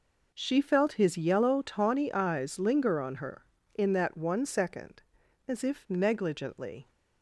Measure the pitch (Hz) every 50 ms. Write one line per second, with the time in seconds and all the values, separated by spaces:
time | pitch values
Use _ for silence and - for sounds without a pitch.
0 | _ _ _ _ _ _ _ - - - 254 277 277 - 294 277 285 302 - -
1 | 208 175 - 170 156 165 185 202 233 254 269 277 269 - - 208 208 214 247 277
2 | 294 269 - 196 190 180 165 139 131 143 - - 185 214 269 294 262 226 170 147
3 | 131 131 131 127 147 131 - - _ _ _ _ _ _ _ - 202 196 190 185
4 | 175 - - 160 156 170 180 226 277 - - - 185 170 - - - - - -
5 | _ _ _ _ _ _ _ _ _ - 254 214 - 262 285 - - - 185 180
6 | 190 214 220 214 196 165 147 - 139 123 - - 135 98 82 117 139 _ _ _
7 | _ _ _ _